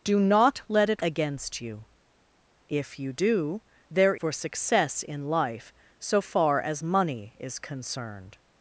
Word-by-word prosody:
Do 205 Hz, 0 st, +3 dB
not 210 Hz, +7 st, +6 dB
let 215 Hz, -1 st, +4 dB
it 215 Hz, -5 st, -1 dB
against 150 Hz, -7 st, -2 dB
you; 110 Hz, -2 st, -11 dB, 0.8 s
If 145 Hz, -1 st, -5 dB
you 135 Hz, -1 st, -6 dB
do, 195 Hz, -, 0 dB, 0.3 s
there 190 Hz, +3 st, +5 dB
for 160 Hz, -2 st, -3 dB
success 130 Hz, -, +1 dB
in 145 Hz, -1 st, -9 dB
life 135 Hz, -8 st, -2 dB, 0.3 s
so 205 Hz, -1 st, +1 dB
far 150 Hz, -6 st, +2 dB
as 155 Hz, 0 st, -4 dB
money 160 Hz, -, -1 dB
is 130 Hz, -1 st, -8 dB
concerned. 115 Hz, -7 st, -9 dB
155 Hz, 140 wpm, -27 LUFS, 130-195 Hz, 0.8 s, not